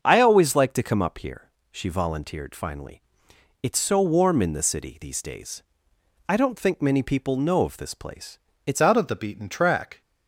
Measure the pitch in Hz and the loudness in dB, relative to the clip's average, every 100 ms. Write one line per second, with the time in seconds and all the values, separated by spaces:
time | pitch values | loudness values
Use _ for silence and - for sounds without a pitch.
0 | - 202 247 208 156 147 131 - - 107 | 6 6 8 6 6 2 2 0 0 0
1 | 85 - 69 60 _ _ _ - 92 87 | 0 -4 -12 -12 _ _ _ -8 -6 -2
2 | 85 78 73 76 69 - 80 71 67 - | -2 -4 -8 -12 -12 -10 -10 -10 -14 -20
3 | _ _ _ _ _ _ 127 - - 196 | _ _ _ _ _ _ -4 -4 0 2
4 | 190 160 185 156 87 73 - 76 78 73 | 4 4 4 4 0 0 -4 -4 -8 -14
5 | 69 - - 64 - - _ _ _ _ | -12 -10 -10 -14 -14 -16 _ _ _ _
6 | _ _ - 208 262 226 196 165 143 139 | _ _ -4 0 0 0 -4 0 0 0
7 | 127 139 135 131 151 180 82 - 67 - | 0 -4 -2 -2 0 0 0 -4 -14 -12
8 | - - - - _ _ - 135 156 240 | -14 -14 -20 -20 _ _ -8 2 4 4
9 | - 107 107 104 104 - 175 151 - - | 0 -6 -8 -10 -12 0 0 0 -6 -20
10 | _ _ | _ _